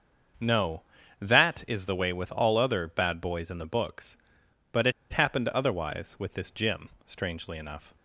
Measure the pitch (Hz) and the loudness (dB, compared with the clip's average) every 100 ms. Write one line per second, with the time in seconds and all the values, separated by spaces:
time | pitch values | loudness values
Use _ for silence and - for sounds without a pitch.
0 | _ _ _ - 117 113 90 80 _ - | _ _ _ -4 2 4 2 -4 _ -20
1 | - _ 101 123 165 - - 107 92 92 | -20 _ 6 8 8 2 -6 -6 -2 0
2 | 90 90 90 - 117 110 131 104 82 - | 0 -2 -6 0 4 4 2 0 -2 0
3 | 101 85 87 87 82 87 80 117 98 - | 0 0 -4 -4 -6 -8 -4 -4 -4 -8
4 | - - _ _ _ _ _ 120 120 - | -20 -20 _ _ _ _ _ 0 0 0
5 | _ - 147 139 120 123 135 90 76 87 | _ 0 0 0 0 0 0 -2 -4 -6
6 | 82 - 92 - 90 - 110 90 82 - | -10 -10 -8 -6 -8 -2 -2 -2 -10 -20
7 | - - 92 82 - 82 76 73 - _ | -18 -6 -6 -6 -10 -10 -10 -12 -16 _